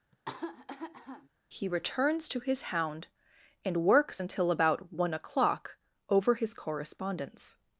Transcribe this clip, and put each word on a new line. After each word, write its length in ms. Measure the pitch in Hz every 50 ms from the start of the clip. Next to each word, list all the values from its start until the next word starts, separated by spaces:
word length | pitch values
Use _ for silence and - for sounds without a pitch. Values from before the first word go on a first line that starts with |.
| _ _ _ _ _ - - - - 330 339 - - - 277 - 320 320 - - - - 254 - - _ _ _ _ _ -
'He 140 | - 196 185
returns 600 | 175 170 165 - - - 262 294 320 330 - -
to 100 | - 247
his 220 | - 269 262 254
hound 460 | - - - 170 160 156 151 160 165 - _ _ _ _ _ _ - _ _ _ _
and 140 | 196 170 170
works 440 | 165 180 226 285 196 - - -
until 320 | 185 185 - - 180 175
about 400 | 170 160 165 160 151 - - 170
one 220 | - 156 175 170 160
o'clock 640 | 160 - - - 277 233 175 - 160 _ - - _ _ _ _ _ _ -
over 260 | 202 196 196 247 233
his 200 | - 233 214 -
correspondence. 1040 | - - - 156 147 151 - - - 190 196 190 156 143 - - - - - - _ _ _ _